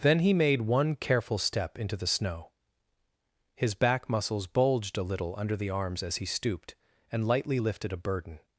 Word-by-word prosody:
Then 155 +2 +6
he 195 +4 +5
made 150 -7 +4
one 135 +7 +2
careful 120 -5 +1
step 90 - -1
into 110 -2 -4
the 90 -2 -6
snow. 85 -4 0 1.1
His 115 -5 0
back 125 +6 +2
muscles 105 -3 -1
bulged 120 -2 +2
a 95 - 0
little 95 -1 -4
under 105 +1 -2
the 100 -1 -4
arms 95 -2 -3
as 90 -2 -3
he 95 - -4
stooped 90 - -3 0.4
and 110 -1 -1
lightly 130 +2 +2
lifted 110 -3 -2
a 95 - -4
burden. 85 -4 -5
105 Hz, 180 wpm, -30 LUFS, 95-125 Hz, 1.1 s, Then